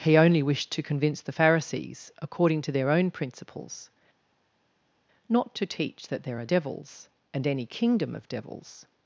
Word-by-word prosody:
He 155 0 +7
only 165 0 +8
wished 140 -1 -1
to 160 - -2
convince 150 0 -1
the - - -8
Pharisees 160 - +1
according 160 -3 +1
to 150 - -4
their 135 -1 0
own 175 +4 +4
principles, 140 -7 -11 1.4
not 240 +1 +2
to - - -2
teach 160 -6 -6
that - - -7
there 120 -2 -7
are 120 - -8
devils, 135 - -3 0.3
and 140 +1 -2
any 135 -4 -1
kingdom 235 - 0
of - - -12
devils. - - -12
150 Hz, 160 wpm, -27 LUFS, 135-170 Hz, 1.4 s, only